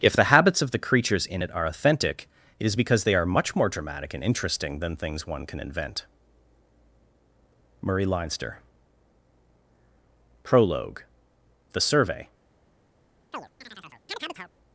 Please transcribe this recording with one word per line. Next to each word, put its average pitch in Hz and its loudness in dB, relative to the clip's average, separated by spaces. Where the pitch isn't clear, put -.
If 104 4
the 208 10
habits 170 6
of 131 -4
the - -4
creatures 113 0
in 92 -6
it 90 -6
are 82 -4
authentic, 85 -2
it 110 -6
is 107 0
because 120 2
they 101 2
are 85 0
much 92 0
more 175 2
dramatic 73 -8
and 69 -8
interesting 80 -2
than 82 -4
things 76 -8
one 71 -8
can 71 -12
invent. 71 -10
Murray 98 -2
Leinster 85 -6
PROLOGUE 80 2
The - -4
Survey - 0